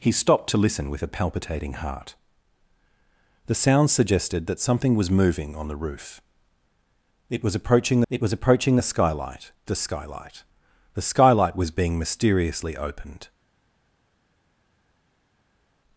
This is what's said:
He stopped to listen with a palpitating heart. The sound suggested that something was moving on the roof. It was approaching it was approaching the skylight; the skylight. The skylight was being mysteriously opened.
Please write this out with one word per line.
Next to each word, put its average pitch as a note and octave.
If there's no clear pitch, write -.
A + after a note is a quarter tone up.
He A#2+
stopped -
to -
listen G2+
with C#2+
a D2+
palpitating D2+
heart. C2+
The A2+
sound C#3
suggested F#2
that F#2+
something B2
was F#2+
moving E2
on D#2
the D2+
roof. D2
It A#2+
was G#2
approaching A#2+
it A#2+
was A2
approaching B2+
the A#2+
skylight; D2
the -
skylight. D2+
The -
skylight A2
was F2
being E2+
mysteriously E2+
opened. D2